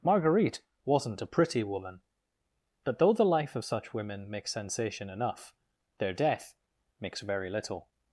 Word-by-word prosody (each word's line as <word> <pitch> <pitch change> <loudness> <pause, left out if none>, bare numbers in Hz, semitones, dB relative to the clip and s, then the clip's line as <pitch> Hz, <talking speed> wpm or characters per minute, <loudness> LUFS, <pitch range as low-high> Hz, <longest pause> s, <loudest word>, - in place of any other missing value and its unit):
Marguerite 185 +1 +5 0.2
wasn't 130 -7 +1
a - - -5
pretty 165 -9 +3
woman; 95 -2 -7 0.8
but - - -2
though 215 - +8
the 230 - +5
life 160 -8 +3
of 120 - -4
such 110 -3 -4
women 100 -2 -7
makes 105 -1 -4
sensation 105 -1 -4
enough, 95 - -5 0.4
their - - 0
death - - 0 0.5
makes - - -6
very 100 -2 -3
little. 110 +1 -5
110 Hz, 150 wpm, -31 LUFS, 100-155 Hz, 0.8 s, though